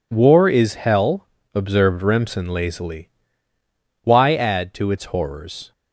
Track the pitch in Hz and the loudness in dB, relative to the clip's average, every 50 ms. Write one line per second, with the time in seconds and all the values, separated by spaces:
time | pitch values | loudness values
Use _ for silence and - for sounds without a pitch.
0 | _ _ 117 110 117 135 156 170 190 190 - 123 113 107 - - - 117 107 101 | _ _ 0 4 6 6 6 6 4 4 2 2 2 0 -2 -4 -2 0 2 2
1 | 101 123 175 196 _ _ _ _ _ _ _ 104 98 101 98 101 98 95 90 87 | 2 0 -2 -6 _ _ _ _ _ _ _ -6 -4 -2 0 2 2 2 2 0
2 | 95 101 107 117 117 110 - 101 90 87 87 87 87 87 - - 87 85 80 80 | -2 0 0 0 -2 -4 -6 -8 -8 -6 -4 -4 -4 -6 -6 -8 -10 -10 -10 -12
3 | 82 _ _ _ _ _ _ _ _ _ _ _ _ _ _ _ _ _ _ _ | -16 _ _ _ _ _ _ _ _ _ _ _ _ _ _ _ _ _ _ _
4 | _ 113 117 120 131 143 160 147 123 110 98 92 92 92 - - 104 98 101 - | _ 4 4 4 4 2 0 -2 -2 -2 -2 -4 -6 -8 -8 -6 -4 -4 -4 -6
5 | - - - 90 80 69 69 76 78 82 - - - - _ _ _ _ | -6 -8 -6 -6 -6 -6 -8 -14 -16 -16 -16 -18 -18 -20 _ _ _ _